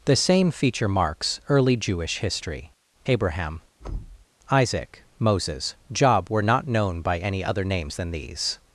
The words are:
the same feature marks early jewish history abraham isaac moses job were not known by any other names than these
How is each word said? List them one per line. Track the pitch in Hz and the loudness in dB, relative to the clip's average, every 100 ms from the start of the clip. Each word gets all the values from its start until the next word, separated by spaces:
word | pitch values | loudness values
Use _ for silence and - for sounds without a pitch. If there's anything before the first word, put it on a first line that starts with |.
the | - | 2
same | 135 - 185 180 | 2 4 4 4
feature | - 135 - 107 | 2 0 0 0
marks | 98 82 76 - - - | 2 0 0 -6 -6 2
early | 139 131 120 | 4 4 2
jewish | 107 87 82 - | 0 -2 -4 -4
history | 104 - - 69 - _ _ _ | -4 -4 -6 -10 -12 _ _ _
abraham | - 123 95 85 78 82 _ _ - - - - _ _ - | -2 0 0 -2 -6 -8 _ _ -10 -10 -10 -20 _ _ 0
isaac | 135 123 85 - - _ _ | 2 2 -2 -8 -18 _ _
moses | 110 98 - 67 - - _ | 2 2 -2 -6 -8 -10 _
job | 110 139 104 87 | 2 4 4 2
were | 107 | -2
not | 104 123 151 | 2 0 2
known | 113 101 85 | 0 0 -2
by | 87 87 | -2 -2
any | 98 98 | -2 -2
other | 92 101 | -2 -2
names | 95 95 73 | -2 -2 -4
than | - 87 | -6 -6
these | 82 60 - - - _ | -6 -8 -6 -6 -6 _